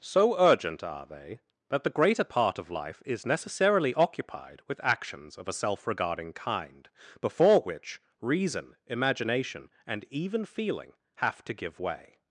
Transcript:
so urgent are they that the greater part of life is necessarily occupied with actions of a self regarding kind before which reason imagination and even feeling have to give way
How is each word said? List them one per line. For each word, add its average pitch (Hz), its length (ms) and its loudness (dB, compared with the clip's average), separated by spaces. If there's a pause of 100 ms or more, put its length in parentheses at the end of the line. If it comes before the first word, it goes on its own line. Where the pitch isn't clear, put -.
so 208 360 4
urgent 127 440 6
are 73 220 -10
they 76 340 -14 (300)
that 139 140 -2
the 135 80 0
greater 185 320 2
part 113 340 2
of 85 140 -10
life 78 340 -6
is 120 180 -4
necessarily 165 720 2
occupied - 720 -2
with - 160 -8
actions 76 540 -4
of 92 100 -10
a 95 60 -4
self 104 320 -2
regarding 85 480 -4
kind 78 560 -8 (320)
before 175 400 6
which - 400 -10 (180)
reason 123 560 -2 (120)
imagination 120 840 -2 (160)
and 104 240 -8
even 190 340 -4
feeling 135 500 -6 (220)
have - 300 -2
to - 80 -8
give 85 260 -8
way 85 380 -6 (140)